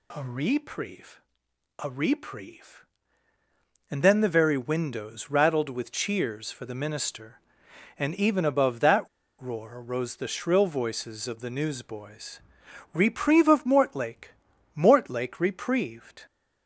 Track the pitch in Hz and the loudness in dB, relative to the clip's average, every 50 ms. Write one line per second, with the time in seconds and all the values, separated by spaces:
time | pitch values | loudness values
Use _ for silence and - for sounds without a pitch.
0 | _ _ - 156 135 127 120 131 143 202 277 294 294 - - - 131 95 - - | _ _ -10 -8 -8 -6 -4 -2 0 0 0 -2 -2 -6 -8 -8 -8 -8 -10 -18
1 | - - - _ _ _ _ _ _ _ _ _ _ _ _ - - 143 127 131 | -20 -20 -20 _ _ _ _ _ _ _ _ _ _ _ _ -10 -10 -8 -4 -2
2 | 147 220 294 285 - - - 110 95 107 - - - - - - _ _ _ _ | 0 0 0 -2 -4 -12 -12 -12 -12 -14 -16 -20 -20 -20 -20 -20 _ _ _ _
3 | _ _ _ _ _ _ _ _ _ _ _ _ _ _ _ _ _ _ 143 139 | _ _ _ _ _ _ _ _ _ _ _ _ _ _ _ _ _ _ -6 4
4 | 143 190 208 214 214 196 160 165 160 156 147 135 120 127 151 165 165 147 117 110 | 4 4 6 6 2 2 4 4 4 4 2 0 0 -2 -2 -2 -2 -4 -6 -8
5 | 104 107 110 110 - - 143 143 147 165 160 156 151 135 127 123 117 - - - | -10 -10 -14 -16 -12 -2 2 4 4 4 4 0 -2 -2 -4 -8 -8 -6 -6 -6
6 | - - 202 202 151 117 107 110 110 - - - 127 117 123 127 143 156 151 143 | -4 -2 0 0 0 -2 -4 -8 -12 -14 -12 -12 -10 -10 -6 -6 -4 -4 -4 -4
7 | - - - - 110 110 117 _ _ _ _ _ _ _ - - - - - - | -6 -6 -8 -10 -18 -18 -20 _ _ _ _ _ _ _ -20 -20 -20 -20 -6 -4
8 | 147 139 175 190 202 220 208 185 165 151 131 143 135 131 120 117 143 147 185 220 | -4 -4 -2 0 0 0 2 2 0 0 2 2 2 2 2 4 4 4 4 4
9 | - _ _ _ _ _ _ _ 131 127 120 110 110 113 120 123 120 117 123 127 | 0 _ _ _ _ _ _ _ -8 -8 -8 -8 -8 -12 -14 -14 -8 -4 -4 -4
10 | 127 120 - _ 135 113 - - - 165 175 196 202 180 147 135 120 113 107 - | -4 -4 -6 _ -8 -6 -6 -6 -2 2 4 4 4 2 0 -2 -2 -2 -4 -6
11 | - 117 110 107 - 123 117 110 123 120 123 139 151 156 143 123 113 - 110 104 | -10 -10 -12 -10 -10 -10 -8 -8 -10 -8 -6 -4 -4 -4 -4 -8 -10 -12 -12 -12
12 | 104 101 107 110 - - - - - _ _ _ _ - - - - _ - 156 | -12 -16 -18 -16 -16 -18 -18 -20 -20 _ _ _ _ -20 -20 -20 -20 _ 0 0
13 | 196 226 226 - - 294 311 330 311 302 311 262 - 247 269 277 262 - - 139 | 0 0 0 0 2 6 6 6 8 6 6 4 4 2 4 4 4 2 0 -6
14 | 123 113 117 _ - - - _ _ _ _ _ _ _ _ 147 156 202 277 262 | -6 -6 -6 _ -20 -20 -20 _ _ _ _ _ _ _ _ 4 6 8 8 6
15 | - - 123 117 123 127 - - 165 196 185 - - - 254 262 180 117 113 117 | 4 -2 -4 -4 -4 -4 -4 -2 -2 -2 -2 -4 -4 -2 -2 -2 -2 -4 -8 -16
16 | - - - - - _ _ _ _ _ _ _ _ | -20 -20 -20 -20 -20 _ _ _ _ _ _ _ _